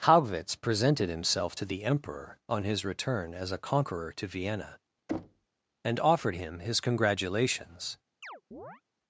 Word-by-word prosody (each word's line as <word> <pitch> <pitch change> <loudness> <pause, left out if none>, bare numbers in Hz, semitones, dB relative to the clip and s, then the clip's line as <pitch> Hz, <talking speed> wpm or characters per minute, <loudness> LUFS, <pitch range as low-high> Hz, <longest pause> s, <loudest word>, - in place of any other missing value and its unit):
Haugwitz 120 - +6
presented 115 -1 +3
himself 85 +1 +1
to - - -5
the 95 0 -5
Emperor 105 - -2
on 110 -3 0
his 100 -1 -1
return 95 -3 -3
as 90 +1 -6
a 95 - -3
conqueror 95 - -1
to 105 - -6
Vienna, 95 +2 -5 1.0
and 115 +1 0
offered 150 - +4
him 90 0 -8
his 115 +4 +1
congratulations. 100 -4 +1
100 Hz, 125 wpm, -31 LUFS, 90-120 Hz, 1.0 s, Haugwitz